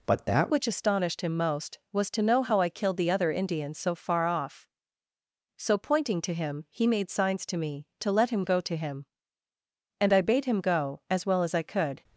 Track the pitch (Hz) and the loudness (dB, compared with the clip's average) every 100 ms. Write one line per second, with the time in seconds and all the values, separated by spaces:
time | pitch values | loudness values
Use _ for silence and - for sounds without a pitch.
0 | - 117 - 117 - 285 - - 208 202 | 2 0 2 0 2 0 -2 -2 0 0
1 | 175 - 170 165 165 147 - - _ 202 | -2 -2 -4 0 0 -2 -8 -16 _ -4
2 | 202 - 214 247 247 208 175 - 196 180 | -2 0 2 2 2 2 0 0 -2 0
3 | 170 190 170 156 190 160 143 156 180 175 | 0 2 0 0 -2 -2 -4 -4 -4 -4
4 | - 170 165 170 143 - _ _ _ _ | -2 0 2 0 -4 -10 _ _ _ _
5 | _ _ _ _ _ _ - 208 - 302 | _ _ _ _ _ _ 0 0 2 0
6 | 285 175 - 170 156 143 156 - 226 214 | 2 -2 -2 -4 -4 -6 -10 0 2 2
7 | 190 - 190 190 - 170 156 143 - _ | -2 0 0 0 -4 -4 -4 -6 -12 _
8 | 208 202 240 214 185 180 - 165 156 139 | 0 2 2 0 0 0 0 -4 -4 -8
9 | - _ _ _ _ _ _ _ _ _ | -14 _ _ _ _ _ _ _ _ _
10 | 202 196 180 254 262 208 185 170 139 147 | 4 4 4 2 2 0 2 0 0 -6
11 | _ 185 202 185 175 170 160 202 151 135 | _ -2 2 2 2 0 -2 -2 -2 -4
12 | _ | _